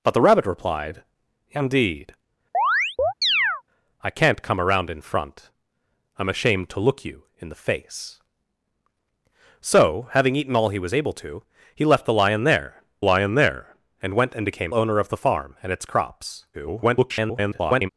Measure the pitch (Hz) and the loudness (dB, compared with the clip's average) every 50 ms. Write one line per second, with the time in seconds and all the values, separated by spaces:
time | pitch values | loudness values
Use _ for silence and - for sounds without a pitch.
0 | _ 123 - 120 127 196 226 196 - 101 87 - - 92 80 73 76 76 - - | _ 2 4 6 6 6 6 6 4 -2 -6 -4 -4 -4 -4 -4 -6 -8 -12 -14
1 | _ _ _ _ _ _ _ _ _ _ - 147 143 131 131 135 120 95 80 71 | _ _ _ _ _ _ _ _ _ _ -6 -6 -4 0 2 2 2 2 -2 -6
2 | - - - _ _ _ _ _ _ _ - 740 906 1077 1077 1077 1077 - - - | -14 -20 -20 _ _ _ _ _ _ _ -4 -2 0 0 0 0 -2 -4 -4 -2
3 | 554 679 831 _ - - - 1077 1017 784 - 554 _ _ _ _ _ _ _ _ | -4 -4 -2 _ -2 0 0 0 0 -2 -4 -6 _ _ _ _ _ _ _ _
4 | - 98 - - 160 147 123 - - - 110 90 87 92 98 95 90 82 85 76 | -10 -8 0 2 2 2 2 0 -4 -4 -2 0 2 2 2 0 0 -4 -10 -12
5 | - - - 95 76 73 _ - - _ _ _ _ _ _ _ _ _ _ _ | -10 -4 -4 -4 -4 -4 _ -20 -20 _ _ _ _ _ _ _ _ _ _ _
6 | _ _ _ - 98 95 87 - - 123 104 95 90 _ - 101 101 131 135 - | _ _ _ -6 -4 -4 -4 0 0 0 0 0 -2 _ -6 0 0 0 0 -2
7 | - 80 65 67 _ _ _ _ 87 80 76 - - - 101 71 - _ - - | -12 -16 -16 -16 _ _ _ _ -16 -16 -16 -8 -6 -4 -4 -4 -8 _ -16 -14
8 | - - - _ _ _ _ _ _ _ _ _ _ _ _ _ _ _ _ _ | -14 -16 -18 _ _ _ _ _ _ _ _ _ _ _ _ _ _ _ _ _
9 | _ _ _ _ _ _ _ _ _ _ _ _ - - - 196 123 82 78 104 | _ _ _ _ _ _ _ _ _ _ _ _ -6 2 4 4 4 4 2 -4
10 | 123 - - 135 131 131 131 147 147 131 127 117 110 104 101 101 90 87 117 147 | -10 0 0 2 2 4 2 0 -2 0 0 2 2 0 -2 -4 -4 -2 -2 -2
11 | 151 104 90 - - 76 73 - _ _ _ _ _ _ _ - 147 151 143 123 | -2 -2 -6 -6 -12 -12 -14 -14 _ _ _ _ _ _ _ -2 2 2 2 2
12 | - - 113 107 98 98 107 104 117 156 147 87 69 65 - - _ _ _ _ | 2 0 2 2 2 2 2 2 2 2 0 0 -2 -8 -18 -20 _ _ _ _
13 | 101 95 92 92 101 101 107 139 143 92 67 60 - - _ _ _ _ _ _ | 2 4 4 4 2 2 2 2 2 2 0 -4 -16 -20 _ _ _ _ _ _
14 | - 95 98 110 123 127 - 117 104 101 - - 92 85 120 113 113 110 107 104 | -8 -2 0 0 0 0 -2 -4 -4 -4 -4 -4 -6 -2 0 0 2 2 2 0
15 | 98 - - - - 139 107 78 69 69 - _ - 92 90 - - - - 123 | 0 -2 -4 -2 0 0 0 0 -4 -10 -18 _ -6 -6 -6 -6 -8 -2 -2 -2
16 | 80 - - _ - - - - _ _ _ - 71 76 90 113 110 117 123 127 | -2 -2 -8 _ -16 -16 -16 -18 _ _ _ -12 -10 -8 -8 0 0 2 2 2
17 | 131 - - - 113 107 - - 104 101 101 - - 76 127 131 95 95 _ | 0 0 0 -4 -2 -2 -2 -2 -2 -4 -2 -2 0 0 0 0 0 -2 _